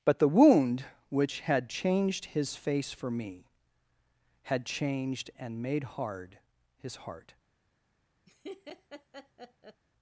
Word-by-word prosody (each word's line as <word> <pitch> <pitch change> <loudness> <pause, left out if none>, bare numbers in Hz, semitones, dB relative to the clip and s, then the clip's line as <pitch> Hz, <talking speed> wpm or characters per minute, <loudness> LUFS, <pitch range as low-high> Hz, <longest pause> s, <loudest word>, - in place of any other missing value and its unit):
But 150 - +3
the 150 - +6
wound 140 - +7 0.2
which 140 -2 -1
had 130 -6 0
changed 190 - -1
his 150 -3 -4
face 140 -2 -3
for 130 - -8
me 100 -6 -8 1.0
had 130 -2 -3
changed 130 -2 -4
and 115 -3 -10
made 140 +4 -3
hard 95 -5 -9 0.4
his - - -12
heart. - - -15
135 Hz, 100 wpm, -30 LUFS, 120-150 Hz, 1.0 s, wound